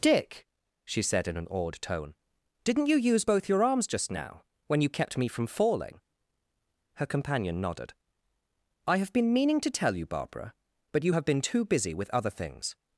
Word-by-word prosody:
"Dick," 305 -1 +3 0.4
she - - -2
said 90 - +1
in 85 -1 -4
an 85 0 -7
awed 90 -3 -4
tone, 80 -5 -6 0.5
"didn't 290 +5 +2
you 305 0 +6
use 235 -5 +4
both 205 -2 +2
your 195 +2 +5
arms 250 -2 +4
just - - -2
now, - - -8 0.2
when 150 -1 +3
you 145 - +3
kept - - -3
me 125 -1 +1
from 115 0 -4
falling?" 215 - 0 1.0
Her 145 - -2
companion 135 - -2
nodded. 85 -10 -5 0.9
"I 175 - +5
have 195 0 -2
been 235 -1 +4
meaning 290 +4 +4
to 305 - 0
tell 250 - +1
you, 85 -2 -6
Barbara, - - -8 0.4
but 150 0 +2
you 180 0 +3
have 165 -3 +1
been 145 -3 +2
too 235 - +1
busy 115 - +1
with 100 +5 -6
other 125 -4 0
things. 85 -9 -7
150 Hz, 190 wpm, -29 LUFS, -, 1.0 s, you